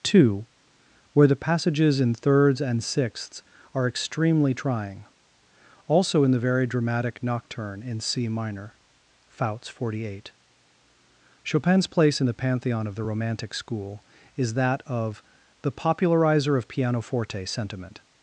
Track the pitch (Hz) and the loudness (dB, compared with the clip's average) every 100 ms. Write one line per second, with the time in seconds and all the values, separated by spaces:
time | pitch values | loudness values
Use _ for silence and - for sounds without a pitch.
0 | - 202 123 101 113 _ _ _ _ _ | 6 6 6 2 -8 _ _ _ _ _
1 | _ 147 143 139 - 165 180 147 156 135 | _ 6 6 4 0 0 0 2 2 4
2 | 123 113 143 139 143 131 139 117 - - | 2 2 2 4 4 2 -2 -2 -2 -2
3 | 120 - - - _ - - 135 123 - | -2 -6 -16 -18 _ -20 -8 -2 -2 -2
4 | - - 160 160 143 123 139 117 101 98 | -8 0 2 4 2 0 -2 -2 -4 -10
5 | 101 _ _ _ _ _ _ - - 160 | -18 _ _ _ _ _ _ -20 2 2
6 | 190 165 139 127 123 127 123 123 117 120 | 4 2 4 4 2 0 0 0 0 -2
7 | 120 - 123 120 _ - 104 98 123 113 | -4 -4 -4 -4 _ -10 -8 -8 -8 -8
8 | - - 117 113 110 101 104 _ _ _ | -6 -4 -4 -4 -6 -8 -12 _ _ _
9 | _ _ _ - 117 107 - - 117 107 | _ _ _ -6 -4 -4 -14 -8 -6 -4
10 | 110 98 - _ _ _ _ _ _ _ | -8 -10 -16 _ _ _ _ _ _ _
11 | _ _ _ _ - 156 175 190 180 - | _ _ _ _ -4 0 4 2 2 2
12 | 151 - 131 113 131 127 127 117 107 101 | 2 4 -2 0 -2 -2 -2 -4 -4 -6
13 | 110 107 113 113 110 - - 113 98 107 | -6 -4 -4 -6 -8 -12 -8 -8 -8 -12
14 | _ _ - - 123 117 127 135 - 120 | _ _ -14 -6 -4 0 0 -2 -4 -4
15 | 113 104 _ _ _ _ - - 160 160 | -4 -8 _ _ _ _ -8 -4 -2 0
16 | 180 165 156 156 139 139 - - 123 120 | 2 4 4 2 2 0 -2 -4 -2 -2
17 | - 123 110 104 92 - 101 95 87 - | -2 -4 -4 -8 -8 -8 -8 -10 -14 -18
18 | _ _ | _ _